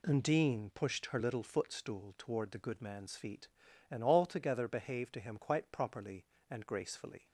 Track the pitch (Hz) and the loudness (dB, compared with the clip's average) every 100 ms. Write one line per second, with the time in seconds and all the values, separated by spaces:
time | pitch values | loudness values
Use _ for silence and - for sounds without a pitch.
0 | - 147 123 160 151 113 104 - 139 - | 6 4 6 6 6 4 -4 -2 0 0
1 | - 127 120 123 104 151 - - - 101 | -2 0 2 0 0 0 0 -4 -6 -8
2 | 101 - - 113 104 113 - 110 107 101 | -8 -12 -2 -2 -2 -4 -6 -6 -6 -8
3 | 98 - 107 101 - _ - - _ 120 | -8 -8 -8 -10 -16 _ -20 -20 _ -2
4 | 117 170 175 165 143 123 117 120 - 123 | 6 6 4 0 0 0 0 -2 -4 -6
5 | 123 123 104 107 - 156 - - 123 - | -4 -8 -8 -10 0 -2 0 -4 -2 -2
6 | 101 95 _ _ _ 120 107 101 - - | -8 -10 _ _ _ -10 -4 -4 -4 -10
7 | - - _ | -12 -14 _